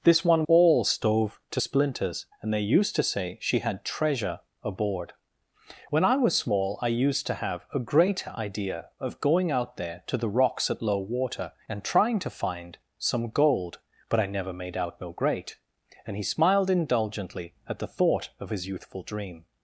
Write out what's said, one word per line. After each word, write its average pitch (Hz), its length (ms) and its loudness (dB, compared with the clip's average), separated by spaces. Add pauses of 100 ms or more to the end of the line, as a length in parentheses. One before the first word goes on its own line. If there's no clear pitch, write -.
This 170 220 6
one 165 220 4
all 165 360 6
stove 110 560 0 (120)
to 123 100 0
splinters, 131 680 0 (140)
and 107 120 -2
they 104 240 2
used 202 180 2
to 143 80 2
say 92 380 -4
she - 180 0
had 104 240 -4
treasure 113 560 -2 (240)
aboard. 98 500 -2 (760)
When 160 160 2
I 226 100 4
was 262 220 2
small 98 440 0
I 120 80 0
used 127 380 0
to 117 80 -2
have 95 380 -4
a 135 80 0
great 175 480 2
idea 98 580 -6 (140)
of 127 200 -6
going 170 300 2
out 127 260 -2
there 85 300 -8
to - 100 -4
the 113 120 -2
rocks 120 420 2
at 113 120 -4
low 104 160 0
water 107 540 -4 (140)
and 104 160 -6
trying 214 380 2
to - 100 -6
find 87 460 -6 (220)
some 117 320 -2
gold, 113 480 2 (300)
but 110 120 2
I 98 60 0
never 95 260 -4
made 90 240 -6
out 87 240 -4
no 87 100 -6
great." 127 460 -2 (500)
And 101 80 -6
he 101 80 -4
smiled 190 480 2
indulgently 110 840 -2 (140)
at 110 100 -4
the 104 100 -4
thought 151 400 0 (100)
of 98 120 -8
his 95 180 -4
youthful 95 340 -8
dream. 95 400 -8 (200)